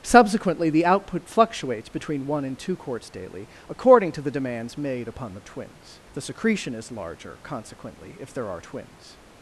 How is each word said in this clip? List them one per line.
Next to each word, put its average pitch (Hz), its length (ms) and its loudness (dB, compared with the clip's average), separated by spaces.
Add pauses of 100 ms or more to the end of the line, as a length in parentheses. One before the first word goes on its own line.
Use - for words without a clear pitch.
Subsequently 196 640 6
the 156 160 4
output 185 420 2
fluctuates 139 600 0
between 147 360 -6
one 143 180 -2
and 131 140 -8
two - 180 -4
quarts 127 340 -10
daily, 95 380 -12 (220)
according 233 440 6
to 156 80 -10
the 139 100 -4
demands 120 460 -6
made 131 300 -4
upon 107 280 -10
the 101 60 -14
twins; - 600 -16 (120)
the 139 100 -10
secretion 185 520 -2
is 113 180 -12
larger, 85 520 -12
consequently, 113 760 -14
if - 140 -16
there 117 160 -8
are 85 100 -8
twins. - 600 -16 (240)